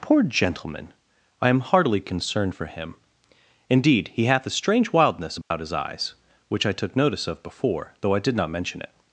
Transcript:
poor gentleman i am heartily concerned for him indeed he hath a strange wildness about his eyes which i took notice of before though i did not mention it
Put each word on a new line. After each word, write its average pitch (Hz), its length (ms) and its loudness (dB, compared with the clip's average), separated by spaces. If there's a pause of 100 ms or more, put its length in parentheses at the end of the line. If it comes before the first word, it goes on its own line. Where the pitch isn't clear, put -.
poor 294 220 4
gentleman 85 720 -2 (480)
i 123 60 4
am 127 100 4
heartily 127 420 2
concerned 95 540 -2
for - 100 -8
him 80 300 -12 (720)
indeed 131 420 4
he 113 140 0
hath 131 220 2
a - 20 -6
strange 220 420 0
wildness 95 460 0
about 82 260 -6
his 80 120 -8
eyes 73 420 -6 (320)
which - 180 -4
i 107 60 0
took - 240 -6
notice 131 320 0
of 82 160 -8
before 87 580 -4
though 98 140 0
i 104 60 0
did 123 160 0
not 87 120 0
mention 85 320 -6
it - 120 -14 (200)